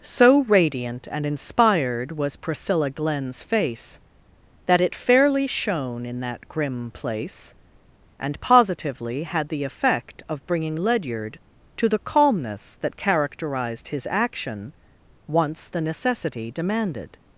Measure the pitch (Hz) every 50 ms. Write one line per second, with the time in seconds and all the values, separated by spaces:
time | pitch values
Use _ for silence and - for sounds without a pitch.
0 | - - - - 247 247 277 285 269 220 208 190 170 151 - 127 123 120 120 123
1 | - - - 151 147 147 147 139 - - - - 233 220 202 170 135 123 120 117
2 | 123 143 165 151 143 143 - - - - 151 - - - 185 165 147 139 135 -
3 | 151 156 151 143 135 127 127 - - - 226 220 185 131 117 - - - - -
4 | _ _ _ _ _ _ _ _ _ _ _ _ _ - 180 175 180 175 - -
5 | - - 247 262 277 285 269 277 277 269 - - - - 185 156 135 127 120 120
6 | 120 120 120 123 127 123 120 - - _ - 156 151 139 127 120 120 117 - -
7 | - 127 110 107 127 190 - - - - - - - - _ - _ _ _ _
8 | _ _ _ _ 131 143 143 - - - 247 247 226 196 175 - - 151 123 -
9 | 117 117 120 139 165 151 - 165 147 151 160 143 143 135 - - - 262 185 120
10 | - - - - - - 160 139 _ - 175 165 160 156 156 160 175 220 240 233
11 | 170 131 117 110 107 110 - - _ _ _ _ _ _ _ - - 220 214 208
12 | _ - - 294 294 285 233 175 131 110 104 98 - - - _ - 147 - -
13 | - 202 185 160 147 139 - - 165 151 139 131 123 117 117 113 - - 151 139
14 | - - - 202 233 247 - - - 135 110 104 98 127 - _ _ _ _ _
15 | _ _ - _ _ - 147 165 160 143 160 - - - - 175 160 156 160 -
16 | - 254 247 - - 156 - 117 113 117 131 - 165 185 214 226 220 190 147 110
17 | 80 - - _ _ _ _